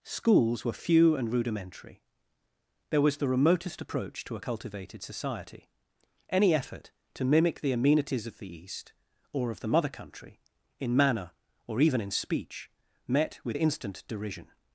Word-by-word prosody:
Schools 120 - +3
were 120 - 0
few 165 -1 +5
and 120 -5 -3
rudimentary; 110 -7 -4 0.9
there 150 - +3
was 145 -1 +3
the 145 - -1
remotest 165 +7 +2
approach - - -6
to - - -7
a - - -8
cultivated 110 -5 -8
society; - - -7 0.6
any 185 -2 +4
effort 145 -4 -4 0.2
to - - -4
mimic 160 +5 +4
the 140 -3 0
amenities 135 -1 +2
of 115 - -10
the 100 - -10
East, 85 +2 -11 0.4
or 125 -4 -1
of 110 - -8
the - - -5
mother - - +3
country, - - -15 0.4
in 125 -2 -1
manner 120 -11 +3 0.3
or 115 +1 -3
even 145 -5 +5
in 100 -2 -6
speech, 100 - -3 0.4
met 145 +5 0
with - - -3
instant 145 - -2
derision. 105 -3 -7
130 Hz, 155 wpm, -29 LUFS, 110-150 Hz, 0.9 s, few